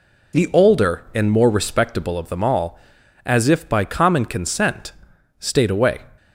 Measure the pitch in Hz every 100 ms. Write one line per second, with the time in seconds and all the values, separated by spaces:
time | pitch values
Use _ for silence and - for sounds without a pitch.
0 | _ _ _ 180 180 160 202 202 95 82
1 | - 113 104 110 120 104 - - 117 -
2 | 85 87 80 87 113 113 85 - _ _
3 | _ _ - 123 117 165 - 110 98 -
4 | 175 165 113 90 85 - 208 - - -
5 | - _ _ _ - 147 110 98 120 -
6 | - - _